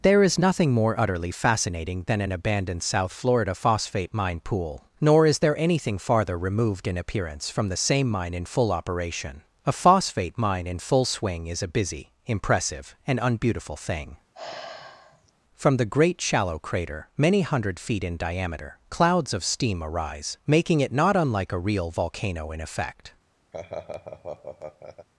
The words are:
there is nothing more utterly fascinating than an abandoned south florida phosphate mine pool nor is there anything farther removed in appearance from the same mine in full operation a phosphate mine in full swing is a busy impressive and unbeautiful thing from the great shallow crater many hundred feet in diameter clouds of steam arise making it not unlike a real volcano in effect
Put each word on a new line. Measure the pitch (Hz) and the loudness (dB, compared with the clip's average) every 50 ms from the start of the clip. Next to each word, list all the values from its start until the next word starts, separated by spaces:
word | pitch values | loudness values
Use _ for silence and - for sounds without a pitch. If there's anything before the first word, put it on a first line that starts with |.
| - | 6
there | 190 202 202 202 | 6 8 8 6
is | 180 - - | 6 4 4
nothing | 170 190 180 - 180 143 | 2 2 4 4 2 4
more | 123 113 110 113 107 - | 4 4 4 2 2 2
utterly | 113 98 92 85 85 87 | 0 0 0 -2 -4 -6
fascinating | - - - 127 113 - - 107 90 82 80 87 90 92 87 | -4 0 2 2 2 2 0 -4 -4 -6 -6 -6 -6 -6 -2
than | - 117 101 | -2 -2 0
an | 101 95 | 0 -2
abandoned | 92 85 - 113 104 101 92 90 90 85 | -4 -4 -2 -2 0 0 -2 -4 -6 -4
south | - - - 101 92 90 | -4 -2 0 0 0 -2
florida | - - - 127 123 120 107 95 90 | -4 -2 0 2 2 2 2 0 -2
phosphate | - - 120 110 104 - - - 107 87 - - | 0 2 2 2 2 -2 -4 -4 -4 -4 -4 -4
mine | 107 95 90 87 82 | -4 -2 -2 -4 -6
pool | _ - - 95 85 78 71 - _ _ _ _ | _ -4 -4 -2 -2 -6 -8 -12 _ _ _ _
nor | 151 151 151 160 160 | 4 6 8 8 8
is | 156 143 | 6 4
there | - - 151 147 | 4 2 2 2
anything | - 160 170 175 151 - 123 104 92 | 2 2 0 0 0 0 -2 -4 -4
farther | - - 123 113 101 90 87 85 | 0 2 2 2 2 0 -2 -2
removed | 90 95 98 110 120 110 98 90 - | -2 0 0 2 2 0 0 -2 -4
in | 110 90 | -4 -4
appearance | 90 - - - 110 90 80 73 73 - - | -4 -4 -4 -4 -4 -4 -4 -8 -8 -10 -6
from | - - 110 98 | -4 -2 -2 -2
the | 90 | -2
same | - - - 139 139 135 123 | -2 0 0 2 2 2 0
mine | 104 95 87 87 | 0 -2 -4 -4
in | 87 87 87 | -4 -6 -6
full | - - 143 123 107 | -2 0 0 2 2
operation | 92 82 - - 90 87 87 85 - - - 80 71 78 _ _ _ _ _ | 0 -2 -2 -4 -4 -2 -2 -4 -6 -8 -8 -10 -12 -14 _ _ _ _ _
a | 147 | -4
phosphate | - - - 180 185 190 - - - 113 92 82 - - | -4 6 8 8 8 8 4 0 -4 -4 -4 -4 -2 -2
mine | 117 104 95 92 87 | 0 0 0 -2 -4
in | 87 87 85 | -6 -6 -8
full | - - 143 131 127 | 0 2 4 4 4
swing | - - - - 98 87 82 82 82 | 2 -2 -2 -2 -2 -2 -4 -6 -6
is | 87 - | -4 -4
a | 104 87 | -6 -2
busy | - 120 101 - 80 71 - _ _ _ _ | -2 -2 -2 -2 -4 -10 -12 _ _ _ _
impressive | - 113 95 - - 120 92 - - - - 71 - - _ _ | -4 -4 -2 2 2 2 2 2 -4 -6 -8 -14 -16 -20 _ _
and | - 135 120 | -2 -2 0
unbeautiful | 117 127 120 107 - 117 101 85 - - 76 | 2 0 0 2 2 0 0 0 -6 -10 -12
thing | - - - 92 78 71 - - - _ _ _ - - - - - - - - - - - - - - - _ _ _ _ _ _ _ _ _ | -8 -6 -6 -4 -4 -6 -12 -16 -20 _ _ _ -16 -14 -12 -10 -12 -12 -12 -14 -16 -18 -20 -20 -20 -20 -20 _ _ _ _ _ _ _ _ _
from | _ - 151 139 | _ 2 2 4
the | 123 123 | 4 2
great | 101 - 139 160 180 180 - | 0 4 4 4 4 4 -2
shallow | - - - 123 101 87 80 | -2 0 2 2 2 0 -2
crater | 78 - - - 95 85 76 73 78 - _ _ - | -6 -6 -4 -2 -2 -2 -4 -8 -12 -12 _ _ 2
many | 139 170 202 202 160 | 4 4 4 4 2
hundred | - 156 127 104 101 90 - | 2 0 0 0 -2 -4 -6
feet | - - 117 98 92 | -4 -4 -2 -2 -2
in | 87 85 | -4 -4
diameter | 80 87 82 85 92 92 87 80 - 76 71 - _ _ _ | -4 -4 -4 -2 -2 -4 -4 -6 -8 -10 -14 -16 _ _ _
clouds | - - 175 170 180 180 143 - - | 0 2 4 4 4 2 0 0 -4
of | 98 - | -4 -2
steam | - - _ 139 117 95 85 80 | -4 -2 _ 0 -2 0 -2 -4
arise | 78 80 85 80 73 76 73 73 - - _ _ | -4 -4 -4 -4 -4 -8 -10 -10 -12 -12 _ _
making | - 147 165 165 - 170 147 | 4 4 4 4 4 2 2
it | 135 117 104 | 2 0 0
not | 135 160 190 202 | 2 2 2 2
unlike | 190 160 135 110 98 92 - | 2 2 2 0 0 -2 -2
a | 101 90 | -4 -2
real | 87 104 107 98 85 82 | 0 0 0 0 -2 -2
volcano | 80 - 87 82 - - - 101 87 80 78 78 | -2 -2 -2 -2 -2 -4 -4 -4 -4 -4 -6 -8
in | 80 80 | -8 -8
effect | 78 - - - - 120 - - _ - _ _ _ _ _ _ _ _ - 82 87 - 85 80 78 82 78 80 - - - - _ 76 73 - - 71 69 _ 78 76 _ _ - - - - - _ _ | -10 -8 -6 -6 -6 -6 -8 -14 _ -20 _ _ _ _ _ _ _ _ -14 -14 -12 -10 -10 -12 -10 -10 -14 -12 -12 -14 -16 -14 _ -14 -14 -12 -14 -16 -16 _ -16 -16 _ _ -20 -20 -20 -20 -20 _ _